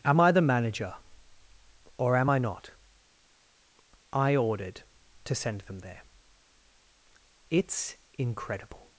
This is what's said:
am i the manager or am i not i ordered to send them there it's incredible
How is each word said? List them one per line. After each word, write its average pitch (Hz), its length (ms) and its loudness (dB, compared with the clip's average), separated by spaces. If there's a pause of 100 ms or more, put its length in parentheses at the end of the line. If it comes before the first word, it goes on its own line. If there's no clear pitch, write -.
am 143 160 4
i 175 120 8
the 180 100 4
manager 117 540 0 (1000)
or 127 200 2
am 131 140 2
i 139 80 4
not 113 320 -4 (1400)
i 135 200 2
ordered 107 500 -2 (420)
to 131 100 -2
send 107 260 -6
them 98 180 -14
there 92 240 -18 (1500)
it's - 480 -4 (200)
incredible - 680 -8 (100)